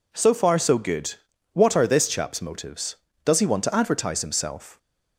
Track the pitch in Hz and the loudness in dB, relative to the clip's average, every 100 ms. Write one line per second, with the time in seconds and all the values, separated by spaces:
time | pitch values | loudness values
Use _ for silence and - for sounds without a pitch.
0 | _ - 220 233 180 170 - 123 101 78 | _ 2 2 4 2 2 2 2 0 -4
1 | 73 - _ _ _ 170 220 175 113 139 | -6 -12 _ _ _ 2 4 4 4 2
2 | - - 73 - 85 - 71 73 - - | 0 -4 -6 -8 -10 -12 -14 -10 -12 -12
3 | _ _ - 160 208 98 - 214 233 - | _ _ 0 2 2 0 0 -2 -2 -2
4 | 92 80 78 - 78 69 - _ _ _ | -4 -6 -4 -6 -6 -10 -18 _ _ _
5 | _ | _